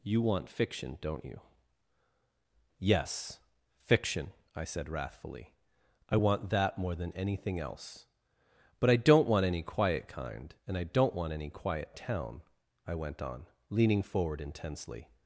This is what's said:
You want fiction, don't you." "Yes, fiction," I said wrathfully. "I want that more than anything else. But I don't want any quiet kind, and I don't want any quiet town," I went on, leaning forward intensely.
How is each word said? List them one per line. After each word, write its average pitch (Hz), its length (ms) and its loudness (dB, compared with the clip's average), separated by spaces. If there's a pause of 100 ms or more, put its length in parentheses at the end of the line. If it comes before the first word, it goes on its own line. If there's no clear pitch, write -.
You 110 180 2
want 104 280 0
fiction, - 500 -4
don't 78 240 -4
you." 57 180 -12 (1400)
"Yes, - 600 0 (380)
fiction," - 560 0 (220)
I 80 80 -6
said 76 260 -8
wrathfully. 69 640 -8 (560)
"I 113 80 2
want 104 360 2
that 98 280 2
more 90 160 -2
than 85 200 -6
anything 95 440 -2
else. - 480 -10 (720)
But 123 120 4
I 120 60 8
don't 151 300 8
want 101 180 4
any 87 160 0
quiet 87 460 0
kind, 62 480 -10 (120)
and 92 120 -4
I 87 60 -2
don't 131 300 2
want 82 180 -2
any 76 180 -6
quiet - 460 -6
town," 76 460 -6 (440)
I 87 80 -4
went 78 260 -6
on, 65 260 -8 (240)
leaning 104 320 4
forward 78 400 -2
intensely. 71 680 -10 (160)